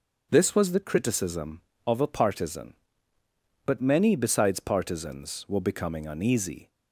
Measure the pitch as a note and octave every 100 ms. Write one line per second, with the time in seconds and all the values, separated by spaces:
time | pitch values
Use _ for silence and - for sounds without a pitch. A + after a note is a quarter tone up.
0 | _ _ _ C3+ F#3 G#3 G3+ G2 - -
1 | - - F2+ E2+ D2+ E2 _ _ - A#2
2 | C#3+ - A2 - E2+ D2+ A#1 _ _ _
3 | _ _ _ _ _ _ - C3 C3 D3+
4 | A3 E3+ A2+ - G2+ F#2 - G2 E2+ E2+
5 | D#2+ C2+ C#2+ - - G2 F#2+ - F2 D#2+
6 | D#2 D2+ G#2+ B2 F#2 - - _ _